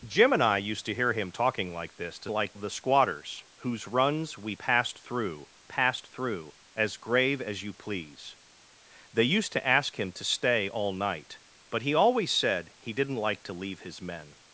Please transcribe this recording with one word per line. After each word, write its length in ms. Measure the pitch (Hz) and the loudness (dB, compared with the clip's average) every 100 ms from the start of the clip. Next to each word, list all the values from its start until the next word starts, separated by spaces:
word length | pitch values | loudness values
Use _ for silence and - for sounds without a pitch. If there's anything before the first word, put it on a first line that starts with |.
Jim 300 | 117 156 254 | -2 4 6
and 80 | 226 | 6
I 160 | 117 101 | 6 4
used 300 | 101 107 - | 0 -4 -4
to 80 | |
hear 180 | 107 123 | 0 0
him 180 | 110 95 | 0 -4
talking 400 | - 123 120 92 | 0 0 0 -6
like 240 | 85 82 - | -6 -10 -8
this 200 | 85 - | -10 -8
to 120 | - | -4
like 280 | 107 104 | -2 -2
of 80 | 98 | -4
the 100 | 104 | -8
squatters 720 | - 127 135 117 76 - - - - | -6 2 4 4 0 -10 -14 -16 -8
whose 300 | 123 117 - | -6 -4 -2
runs 500 | 120 139 151 160 - | 2 2 0 -6 -8
we 160 | 104 | -8
passed 480 | 101 - 120 120 - | -6 2 2 0 -8
through 480 | - 123 104 76 71 - | -8 -4 -4 -6 -14 -20
passed 460 | - - 127 123 - | -8 0 0 0 -14
through, 460 | - 127 95 76 - - - | -6 -4 -4 -8 -20 -12 -4
as 220 | 107 - | -2 -4
grave 440 | 110 123 131 139 | 0 2 2 0
as 220 | 113 98 | -4 -6
you 80 | 101 | -8
please. 640 | 95 - 98 78 71 - - - - - - - - - | -10 -8 -6 -8 -16 -18 -20 -20 -20 -20 -20 -20 -20 -2
They 100 | 117 | 2
used 300 | 120 202 202 | 4 4 0
to 120 | - 131 | -2 4
ask 320 | 135 - - | 4 4 -4
him 140 | 95 | -4
to 140 | - - | -4 -4
stay 420 | - 127 117 98 | 0 4 4 2
all 240 | 110 101 | 0 -2
night, 480 | 95 101 82 - - - - - | 0 -2 -2 -8 -20 -20 -20 -6
but 140 | 117 | -4
he 100 | 127 | 2
always 380 | 151 214 247 165 | 6 6 4 0
said 420 | - 123 92 82 - | 2 2 0 -4 -12
'he 140 | - | -6
didn't 240 | 113 139 127 | -2 0 2
like 280 | 107 101 | 0 -2
to 100 | - | -6
leave 260 | 90 98 92 | -6 -6 -6
his 220 | 92 - | -12 -10
men. 340 | 90 85 73 73 - | -10 -10 -12 -20 -20